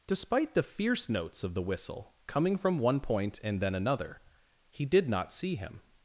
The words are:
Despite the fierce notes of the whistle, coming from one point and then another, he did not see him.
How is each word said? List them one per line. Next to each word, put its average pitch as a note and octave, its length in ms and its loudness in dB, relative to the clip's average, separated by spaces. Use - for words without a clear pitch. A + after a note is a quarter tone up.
Despite B3+ 460 0
the E3 100 4
fierce A#3 460 -2
notes F2+ 340 -2
of F#2 100 -4
the F#2 80 -2
whistle, - 640 -4
coming F#3 300 0
from F#3 220 2
one C3 220 4
point G#2 420 -2
and G#2 180 0
then F#2+ 140 2
another, G2 480 -2
he - 160 -6
did F3+ 220 4
not F#2 240 0
see F#3 240 -4
him. F2+ 260 -10